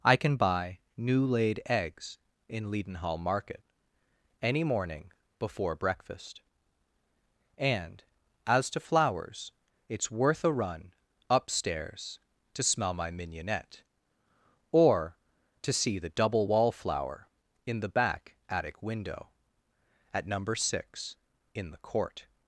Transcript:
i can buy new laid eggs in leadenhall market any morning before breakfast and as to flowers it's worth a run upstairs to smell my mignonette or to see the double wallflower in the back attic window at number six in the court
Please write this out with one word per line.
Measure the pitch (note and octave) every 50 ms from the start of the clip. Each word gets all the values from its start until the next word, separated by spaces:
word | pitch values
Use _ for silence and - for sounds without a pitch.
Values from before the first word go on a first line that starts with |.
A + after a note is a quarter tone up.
| -
i | B2+ B2+
can | - - D3+ C#3+
buy | B2 A2+ F#2 F2+ F2+ F2+ F2+ F#2 _ _ _ _
new | - A#2 B2 B2+ C3 C3+
laid | B2+ B2 A#2 A2+ A2 G#2+ - -
eggs | - A#2+ A2 F2 D#2 - - - - - _ _ _ _ _ _ _
in | A2+ A2 G#2+ G#2
leadenhall | G#2 G#2+ F#2+ G2 F#2 E2 F2+ E2+ D#2+ E2
market | E2+ F2 G2 G2+ - - - - _ _ _ _ _ _ _ _ _ _ _ _ _ _ _ _
any | - A#2 C3 D#3 E3
morning | D#3 B2 G#2 F#2 E2+ D#2 D#2 F2 - _ _ _ _ _
before | _ A2+ G#2+ - - G2+ F2 D#2+
breakfast | - - F#2+ F#2 - - - F2+ F2+ - - - - _ _ _ _ _ _ _ _ _ _ _ _ _ _ _ _ _ _ _ _ _ _ _
and | - C#3 C#3 B2 G2 E2 E2 F#2+ G2 _ _ _ _ _ _ _ _ _
as | - A#2+ C3 C3 -
to | - -
flowers | - - E3 D#3+ D#3 C3+ G2 E2+ - - A2 - - - _ _ _ _ _ _ _ _
it's | A2+ G#2 - -
worth | A2+ A2+ B2+ C#3+ D#3+ - -
a | E3+
run | D3 B2 G#2 F2+ E2+ D#2+ F2+ F2+ _ _ _ _ _ _ _ _
upstairs | B2 C3+ - - - - - G2 E2 D#2 D#2 - - - - - - - _ _ _ _ _ _ _
to | - -
smell | - - - G#2 F#2 F2+
my | E2+ E2 E2+
mignonette | F2 F2 F2+ E2 E2 E2 E2 G2+ G#2+ F2 - _ - - _ _ _ _ _ _ _ _ _ _ _ _ _ _ _ _ _ _
or | - E3 E3 D3 G#2+ F2 D#2 E2+ - _ _ _ _ _ _ _ _ _
to | - -
see | B2+ - - B2+ G2+ F#2+
the | E2 E2
double | _ - A2 A2 A#2 A2 G#2
wallflower | G2 G#2+ A2 A2+ A#2+ - - - F2+ D#2 C#2 C#2 C2 C#2+ - - _ _ _ _ _ _ _ _
in | B2 A#2 A2
the | G#2 G2
back | - B2 B2 G#2 - - _ - _ _ _ -
attic | F#2 F2+ D#2 D2+ - -
window | - G#2+ A2+ A2 G2 F2+ - - - _ _ _ _ _ _ _ _ _ _ _ _ _ _ _ _ _ -
at | G2 D2+
number | F#2 G#2 G2 G2 G#2+ A2+
six | - - - - E2 - _ - - - - - _ _ _ _ _ _ _ _
in | G#2+ F#2+ D#2+
the | D#2 -
court | - - - A2+ F#2+ - _ - - _ _ _ _